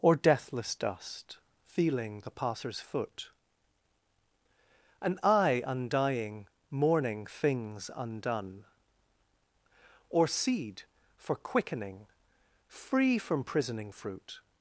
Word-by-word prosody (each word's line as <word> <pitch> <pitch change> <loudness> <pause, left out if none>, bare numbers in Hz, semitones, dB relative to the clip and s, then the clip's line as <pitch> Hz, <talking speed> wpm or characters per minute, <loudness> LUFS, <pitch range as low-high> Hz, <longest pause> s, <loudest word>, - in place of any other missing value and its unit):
Or 165 0 +9
deathless 135 -6 +3
dust - - -6 0.2
feeling 125 - -1
the - - -11
passer's - - -4
foot? - - -5 1.8
An 185 0 0
eye 195 -12 +6
undying 125 -5 -1 0.2
mourning 135 -8 +2
things 110 -9 -2
undone? 110 -5 -5 1.4
Or 165 -1 +5
seed 150 - 0 0.3
for - - -2
quickening 100 +1 -3 0.6
free 265 -3 +3
from 160 -8 -1
prisoning 120 -8 -2
fruit 100 -1 -11
125 Hz, 85 wpm, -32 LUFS, 105-160 Hz, 1.8 s, Or